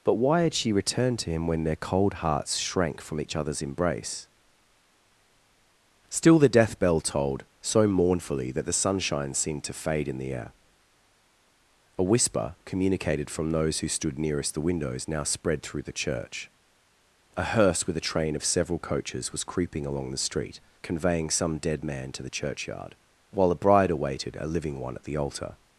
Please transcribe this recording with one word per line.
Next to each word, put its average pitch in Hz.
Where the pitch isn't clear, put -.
But 104
why 139
had 165
she -
returned 117
to -
him 82
when 82
their 80
cold 98
hearts 78
shrank -
from 78
each -
other's 76
embrace? 69
Still 165
the 143
death 113
bell 87
tolled 69
so 110
mournfully 87
that 71
the 82
sunshine 78
seemed 73
to -
fade 78
in 65
the 65
air. 62
A 95
whisper, 90
communicated 92
from 80
those 80
who 80
stood 73
nearest 73
the 78
windows, 73
now 78
spread 78
through 71
the -
church: -
a 92
hearse 98
with 85
a 80
train 80
of 73
several 85
coaches -
was 73
creeping 82
along 69
the 67
street, -
conveying 82
some 80
dead 76
man 67
to -
the 65
churchyard, 50
while 92
a 85
bride 98
awaited 69
a 62
living 78
one 64
at -
the 71
altar. -